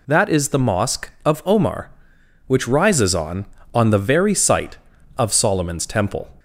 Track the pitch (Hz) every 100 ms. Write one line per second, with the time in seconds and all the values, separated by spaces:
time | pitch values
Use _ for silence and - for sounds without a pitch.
0 | - 156 202 156 139 139 123 90 120 -
1 | - - 147 151 180 214 120 - - -
2 | - _ _ _ - 131 - 139 208 160
3 | 98 85 78 90 98 - - 117 113 104
4 | 101 151 208 190 - - - - - _
5 | - - 110 - 110 95 87 85 - 113
6 | 101 - - -